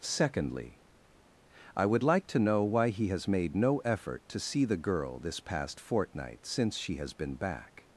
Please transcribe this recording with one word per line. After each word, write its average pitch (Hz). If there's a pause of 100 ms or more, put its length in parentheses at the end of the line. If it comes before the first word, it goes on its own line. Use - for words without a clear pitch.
Secondly, 64 (920)
I 98
would 117
like 170
to -
know 104
why 113
he 107
has 90
made 90
no 127
effort 98
to -
see 143
the 107
girl 76
this 80
past 73
fortnight 71
since 113
she 80
has 71
been 69
back. -